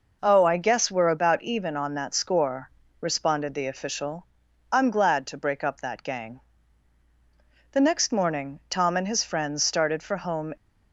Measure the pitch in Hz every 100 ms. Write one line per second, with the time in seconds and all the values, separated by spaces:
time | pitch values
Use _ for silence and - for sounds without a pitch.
0 | _ _ 202 202 170 175 190 233 - 185
1 | 170 160 170 165 - 233 175 147 143 143
2 | 139 - - 180 139 127 131 _ _ _
3 | 170 - 165 151 147 139 131 135 143 -
4 | 143 170 _ _ _ _ _ 254 262 208
5 | 190 143 135 139 147 139 147 - 131 110
6 | - 127 113 127 _ _ _ _ _ _
7 | _ _ _ _ _ _ _ 277 277 349
8 | - 214 175 151 139 143 _ 185 175 180
9 | 190 226 - 165 151 147 - 170 156 156
10 | - 196 180 160 156 - _ _ _